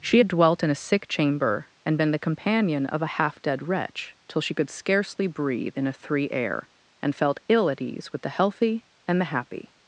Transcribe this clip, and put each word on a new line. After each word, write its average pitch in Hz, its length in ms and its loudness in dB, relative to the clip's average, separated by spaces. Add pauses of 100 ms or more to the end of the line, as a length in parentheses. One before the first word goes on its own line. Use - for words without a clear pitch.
She - 180 6
had 233 120 8
dwelt 170 340 4
in 156 80 2
a 139 60 2
sick - 320 0
chamber 143 580 0 (180)
and 156 140 0
been 156 140 2
the 151 60 0
companion 165 680 0
of 156 160 -2
a 156 40 -2
half - 360 -2
dead 135 240 -4
wretch - 500 -6 (120)
till 156 120 -2
she 160 140 -6
could 147 160 -2
scarcely 196 560 -2
breathe 143 500 -4
in 135 100 0
a 131 60 -2
three 143 380 -2
air 107 380 -4 (340)
and 143 120 0
felt 143 340 0
ill 220 200 4
at 135 120 -4
ease - 320 -8
with - 100 -8
the 151 60 -6
healthy 220 560 0 (220)
and 180 140 2
the 180 60 2
happy. - 460 -6 (140)